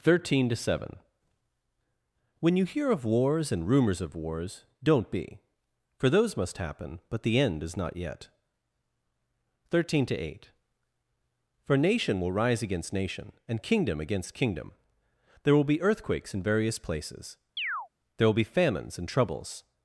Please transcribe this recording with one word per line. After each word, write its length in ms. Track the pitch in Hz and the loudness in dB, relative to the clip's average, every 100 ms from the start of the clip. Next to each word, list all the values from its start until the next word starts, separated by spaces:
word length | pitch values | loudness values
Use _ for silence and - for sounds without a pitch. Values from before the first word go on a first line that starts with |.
Thirteen 460 | - 175 - 135 123 | 6 4 4 2 2
to 60 | |
seven 420 | 113 - 80 - - _ _ _ _ _ _ _ _ _ _ _ _ _ _ | 0 -2 -2 -4 -14 _ _ _ _ _ _ _ _ _ _ _ _ _ _
"When 180 | 165 180 | 2 2
you 80 | |
hear 240 | 185 294 285 | 0 -2 0
of 160 | 185 | 0
wars 460 | 117 117 131 160 151 | 2 2 4 0 0
and 160 | 92 82 | -2 4
rumors 340 | 139 117 90 | 4 4 0
of 140 | 85 | -4
wars, 500 | 82 80 80 90 - _ _ | -6 -6 -6 -8 -12 _ _
don't 300 | 131 143 92 | 2 2 2
be. 300 | 95 67 - _ _ _ _ _ _ | -6 -8 -14 _ _ _ _ _ _
For 100 | 131 | 2
those 260 | 180 226 | 4 2
must 220 | - 90 - | -2 -4 -4
happen, 440 | 82 69 76 82 _ | -8 -8 -12 -12 _
but 120 | 110 | -4
the 160 | 117 113 | 0 2
end 240 | 135 78 | 2 0
is 140 | 82 98 | -6 -4
not 220 | 85 87 | -6 -6
yet. 320 | 85 - - _ _ _ _ _ _ _ _ _ _ _ _ _ _ | -8 -10 -18 _ _ _ _ _ _ _ _ _ _ _ _ _ _
Thirteen 360 | 170 160 156 123 | 0 2 0 2
to 100 | 67 | -2
eight 360 | 78 - - _ _ _ _ _ _ _ _ _ _ _ | -4 -10 -20 _ _ _ _ _ _ _ _ _ _ _
For 120 | - 139 | 0 2
nation 420 | 165 233 - 98 | 4 2 0 0
will 140 | 90 | 0
rise 300 | 95 120 117 | 0 0 0
against 320 | 98 90 - | -2 -4 -4
nation, 400 | 98 95 - - _ - | -4 -4 -6 -14 _ -6
and 160 | 113 | -6
kingdom 380 | - 226 139 76 | 0 2 2 -2
against 320 | 78 101 - | -2 -4 -4
kingdom. 400 | - 127 78 - _ _ _ _ _ _ _ | -2 -2 -2 -10 _ _ _ _ _ _ _
There 100 | 147 | 4
will 120 | 147 143 | 4 4
be 160 | 147 | 2
earthquakes 500 | 185 220 - 80 - | 0 0 -2 -4 -4
in 100 | 101 | -4
various 360 | 95 110 110 - | 0 2 0 -4
places. 580 | - 80 - - - - _ - 1017 880 880 _ _ - | -6 -6 -6 -14 -18 -20 _ -10 -8 -8 -10 _ _ 2
There 100 | 113 | 4
will 160 | 110 | 4
be 140 | 110 - | 0 2
famines 420 | 170 85 57 - | 0 0 -6 -10
and 80 | 87 | -4
troubles. 560 | - 107 67 - - _ _ | 0 0 -2 -10 -16 _ _